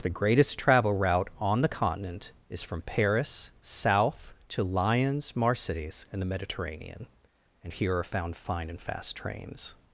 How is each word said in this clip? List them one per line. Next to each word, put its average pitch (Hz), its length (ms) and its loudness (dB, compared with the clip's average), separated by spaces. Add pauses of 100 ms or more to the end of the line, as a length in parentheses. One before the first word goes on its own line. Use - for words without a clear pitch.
The 92 80 0
greatest 110 480 4
travel 117 360 4
route 95 360 2 (100)
on 107 220 2
the 135 60 2
Continent 90 680 -4 (160)
is - 160 -4
from 85 160 -6
Paris 110 800 0
south - 720 2 (160)
to - 160 -2
Lyons, 117 720 0
Marseilles, 104 760 0
and 98 120 -4
the 95 40 0
Mediterranean, 87 840 -6 (540)
and 87 120 -10
here 92 240 2
are 87 60 0
found 85 340 -4
fine 85 320 -4
and 82 100 -10
fast - 380 -6
trains. - 580 -8 (180)